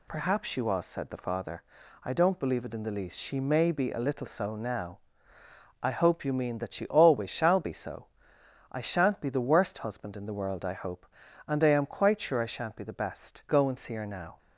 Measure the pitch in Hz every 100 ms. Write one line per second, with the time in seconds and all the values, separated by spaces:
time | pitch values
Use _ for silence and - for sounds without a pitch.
0 | _ 156 175 208 - - 113 95 - -
1 | 76 - - 92 92 85 _ - - -
2 | - 127 180 185 135 123 117 113 107 101
3 | 90 - - 139 135 151 170 156 127 -
4 | 127 143 135 - 104 107 120 120 87 92
5 | _ _ _ - - - - _ 127 123
6 | 170 165 139 131 123 117 107 - 110 147
7 | 165 135 98 - 160 185 90 - - 71
8 | - _ _ _ - - _ - - -
9 | 185 202 139 127 120 160 190 - 110 -
10 | 107 101 104 101 98 92 92 92 92 90
11 | - - - - - 151 151 143 143 -
12 | 202 107 - 127 117 - 117 - 107 98
13 | 101 - - - - 143 139 127 - 113
14 | 104 98 85 - _